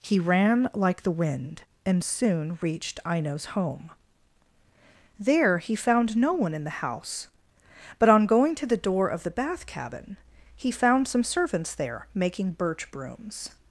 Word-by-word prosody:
He 205 -3 +1
ran 205 +8 +4
like 185 -3 0
the 185 - +1
wind, 150 -6 -4 0.2
and 185 -2 +2
soon 170 -8 -1
reached 165 -1 -4
Aino's 155 -3 -3
home. 165 -4 -5 1.3
There 210 - +4
he 220 +7 -3
found 235 0 +2
no 275 +8 +3
one 180 - -1
in 155 -1 -6
the 150 +2 -7
house, - - -6 0.7
but 225 - +7
on 215 -1 +9
going 250 +9 +4
to 295 -1 -5
the 240 -4 +2
door 190 -2 0
of 165 -1 -6
the 175 - -4
bath 300 - -4
cabin 200 -3 -11 0.4
he 260 - -3
found 250 +2 +3
some 245 -1 +1
servants 235 - -1
there - - -7
making 185 0 -2
birch 165 -1 -5
brooms. 205 - -11
195 Hz, 160 wpm, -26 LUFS, 170-235 Hz, 1.3 s, on